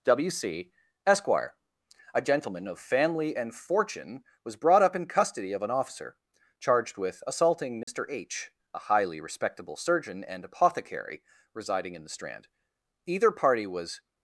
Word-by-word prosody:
W - - +4
C, - - -5 0.3
Esquire, 200 0 +3 0.6
a - - +2
gentleman 100 -11 -1
of - - -9
family 155 +2 +1
and 115 - -4
fortune, 195 - -2 0.2
was 115 - -9
brought 170 - +7
up 190 0 +5
in 175 -3 -4
custody 175 - +1
of 100 - -4
an 105 - -3
officer, 130 0 -4 0.4
charged 120 -3 +2
with 95 -1 -5
assaulting 165 -8 +1
Mister 120 - -7
H, - - -7 0.2
a - - -7
highly 100 -6 +2
respectable 80 - -6
surgeon 170 - -1
and 95 -1 -11
apothecary, - - 0 0.3
residing 90 -1 -4
in 80 - -15
the 75 - -20
Strand. - - -10 0.6
Either 195 +5 +5
party 125 - +3
was 90 -2 -7
125 Hz, 150 wpm, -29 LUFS, -, 0.6 s, brought